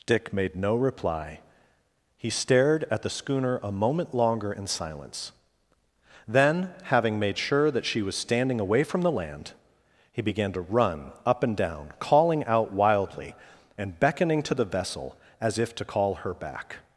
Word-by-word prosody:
Dick 115 -3 +1
made 95 -2 -2
no 100 +4 0
reply; 80 - -2 0.8
he 115 - -5
stared 135 +7 +4
at - - -2
the - - -3
schooner 130 -3 -1
a 100 - -6
moment 125 - -1
longer 115 -3 +1
in 100 -1 -8
silence, 75 -8 -6 0.9
then, 150 +10 +4
having 115 - +2
made 100 -2 -1
sure 145 +2 +3
that - - -2
she 115 - 0
was 95 -3 -4
standing 120 0 0
away 105 +9 +3
from 160 +5 -2
the 175 -1 +3
land, 75 - -7 0.6
he 120 - -5
began 105 -2 -2
to 90 - -4
run 90 - 0
up 125 - +2
and 110 - +1
down, 75 -4 -4
calling 155 -1 +4
out 115 -2 +2
wildly, 100 -1 +1 0.4
and 95 -4 -8
beckoning 155 +1 +3
to - - -1
the 120 - +1
vessel 65 -8 -5 0.3
as 115 -1 0
if 115 0 -2
to - - -5
call 100 -2 -1
her - - -7
back. - - -11
110 Hz, 165 wpm, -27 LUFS, 95-130 Hz, 0.9 s, stared